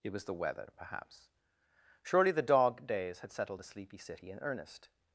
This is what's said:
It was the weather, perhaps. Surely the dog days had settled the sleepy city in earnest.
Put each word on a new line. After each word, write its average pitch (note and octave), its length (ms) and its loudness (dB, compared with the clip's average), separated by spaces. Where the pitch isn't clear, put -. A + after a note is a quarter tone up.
It G2+ 80 -6
was G2 140 -8
the G2+ 80 -6
weather, E2+ 420 -4
perhaps. - 540 -14
Surely F#3 280 6
the D#3 100 2
dog C3 460 4
days F#2 320 -2
had - 120 -12
settled G2 300 -6
the F#2 60 -14
sleepy G2 340 -14
city F2 320 -14
in F#2+ 100 -12
earnest. A#2+ 500 -8